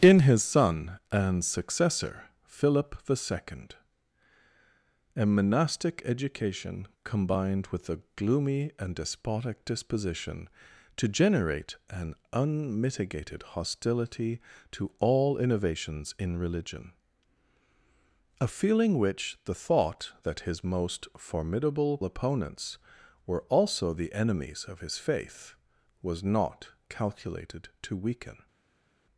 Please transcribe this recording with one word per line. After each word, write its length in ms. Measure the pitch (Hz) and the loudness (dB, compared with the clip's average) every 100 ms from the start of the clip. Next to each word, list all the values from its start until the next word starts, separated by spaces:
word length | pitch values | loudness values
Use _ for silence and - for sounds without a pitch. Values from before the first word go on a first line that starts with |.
In 200 | 180 190 | 12 12
his 220 | 135 113 | 10 8
son 540 | - 151 107 80 80 92 _ | 6 4 4 2 -6 -14 _
and 340 | 104 95 90 | 0 2 2
successor, 760 | 87 - - - 170 - - - - _ | 0 -4 -4 0 2 2 -6 -10 -20 _
Philip 600 | _ - 147 143 143 - | _ 0 2 2 -2 -10
the 120 | - | -4
Second, 600 | 131 - 87 - 67 - - _ _ _ _ _ _ _ _ _ _ _ _ _ | -4 -2 -8 -8 -16 -16 -20 _ _ _ _ _ _ _ _ _ _ _ _ _
a 120 | - 104 | 0 4
monastic 760 | 104 98 120 160 - 170 - | 6 4 4 2 0 -4 -4
education 840 | - 123 135 - 107 92 90 92 98 _ | -4 -2 -4 -4 -4 -4 -8 -10 -12 _
combined 640 | - 104 95 95 95 98 95 | -4 -2 2 2 2 -2 -2
with 200 | 90 - | -6 -4
a 140 | 82 _ | -8 _
gloomy 560 | - 101 139 139 139 147 - | -4 0 2 2 -2 -4 -6
and 160 | 90 | -6
despotic 680 | 85 80 - - 110 123 104 | -6 -8 -8 -4 -4 -4 -8
disposition 840 | - 117 - 113 98 80 - 85 85 - - - _ | -6 -6 -4 -4 -4 -6 -8 -10 -14 -20 -20 -20 _
to 120 | - 113 | -4 -2
generate 680 | - 190 175 85 73 - - _ | 2 4 4 0 -2 -6 -18 _
an 240 | 92 82 - _ | -8 -8 -10 _
unmitigated 1080 | 117 147 151 147 107 127 - 95 76 76 80 | -2 -2 -2 -4 -2 -2 -2 -6 -6 -10 -14
hostility 1000 | - 87 82 - 117 120 117 - 113 117 - - - | -10 -8 -6 -4 -2 -2 -2 -4 -4 -6 -12 -20 -20
to 180 | - 98 _ | -6 -6 _
all 400 | 113 131 139 139 | 4 4 4 2
innovations 760 | 123 110 92 80 - 76 76 - | 2 2 2 0 -6 -8 -10 -4
in 200 | 92 85 | -4 -2
religion; 560 | 87 85 - - 90 _ _ _ _ _ _ _ _ _ _ _ _ _ _ _ | -2 -4 -6 -14 -16 _ _ _ _ _ _ _ _ _ _ _ _ _ _ _
a 80 | 123 | -4
feeling 500 | - 196 220 226 156 | 0 2 4 4 4
which 400 | 98 95 - - | 2 0 -8 -8
the 100 | - | -8
thought 580 | 92 - 160 80 - - - | -8 2 2 2 -4 -16 -8
that 260 | 85 78 - | -6 -6 -6
his 140 | 82 | -4
most 420 | 90 90 87 - - | -2 -2 -2 -6 -12
formidable 840 | - - 85 80 104 147 147 147 143 | -18 -6 -4 -2 -2 -2 0 -2 -2
opponents 760 | 92 - 127 139 73 - - - - - - _ - | -4 -2 -2 -2 -4 -8 -14 -14 -20 -20 -20 _ -4
were 160 | 87 | -4
also 500 | - 147 202 - 87 | 2 2 2 0 -2
the 180 | 82 82 | -2 -4
enemies 540 | 101 113 92 69 73 - | -2 0 0 -4 -10 -14
of 120 | 85 | -12
his 180 | 82 - | -10 -6
faith 560 | - 127 - - - - _ _ _ _ | -4 -4 -6 -16 -20 -20 _ _ _ _
was 220 | 92 85 | -6 -4
not 480 | 98 107 87 - - _ _ | 0 0 0 -4 -20 _ _
calculated 800 | - 104 - - 85 85 87 - _ | -4 -4 -4 -10 -10 -12 -16 -18 _
to 120 | - | -10
weaken. 460 | 98 107 120 - 101 _ _ _ _ _ _ _ | -4 -4 -6 -12 -20 _ _ _ _ _ _ _